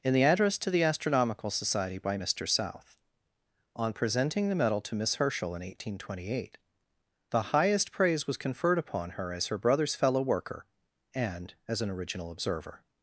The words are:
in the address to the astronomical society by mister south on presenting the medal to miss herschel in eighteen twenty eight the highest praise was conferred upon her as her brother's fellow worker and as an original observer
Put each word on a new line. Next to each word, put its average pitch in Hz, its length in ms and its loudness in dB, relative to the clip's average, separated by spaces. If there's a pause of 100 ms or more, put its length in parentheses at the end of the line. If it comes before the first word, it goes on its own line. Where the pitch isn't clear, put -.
in 131 120 2
the 131 80 6
address 190 360 4
to - 120 -2
the 175 100 2
astronomical 127 680 2
society 95 480 -2
by 98 180 -2
mister - 320 -4
south - 480 -4 (800)
on 113 180 -2
presenting 131 540 0
the 196 80 0
medal 110 280 2
to - 120 -6
miss 107 200 -2
herschel 92 420 -2
in 87 60 -8
eighteen 95 340 -8
twenty 92 300 -8
eight 113 300 -6 (760)
the 110 200 2
highest 202 400 4
praise 165 340 2
was 139 120 -2
conferred - 420 0
upon 87 320 -4
her 90 220 -6
as 90 140 -4
her 107 100 -2
brother's 139 380 2
fellow 131 260 2
worker 123 440 -2 (480)
and 90 420 -4 (120)
as 113 140 -4
an 104 80 -2
original 90 420 -6
observer - 540 -6 (180)